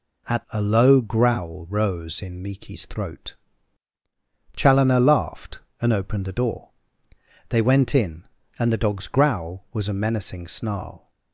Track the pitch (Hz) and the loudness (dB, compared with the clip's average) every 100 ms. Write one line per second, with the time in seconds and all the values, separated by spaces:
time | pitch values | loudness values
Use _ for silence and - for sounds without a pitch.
0 | _ _ - 120 _ 110 104 110 127 139 | _ _ -6 -6 _ -4 2 4 6 6
1 | 107 113 120 117 82 82 85 104 107 87 | 4 2 2 2 -4 -10 -4 0 0 -2
2 | 82 - 95 90 95 95 - - - - | -6 -6 -6 -8 -8 -8 -10 -8 -6 -4
3 | 92 - - - _ _ _ _ _ _ | -6 -8 -16 -18 _ _ _ _ _ _
4 | _ _ _ _ _ - 139 135 131 127 | _ _ _ _ _ 0 2 4 4 4
5 | 127 139 82 - - - _ _ 120 107 | 4 2 0 -12 -16 -18 _ _ 0 0
6 | 95 101 95 95 123 - - _ _ _ | -2 -4 -4 -2 -4 -4 -14 _ _ _
7 | _ _ _ _ _ 117 113 139 131 139 | _ _ _ _ _ 0 4 4 4 2
8 | 92 80 - _ _ - 117 113 107 101 | 0 -8 -18 _ _ -2 0 2 0 -2
9 | - 135 147 101 82 92 _ 110 101 98 | -2 2 2 0 -6 -10 _ -4 -2 -2
10 | 107 113 - 90 92 - 110 101 - 87 | -2 -2 -4 -8 -8 -6 -4 -6 -8 -14
11 | _ _ _ | _ _ _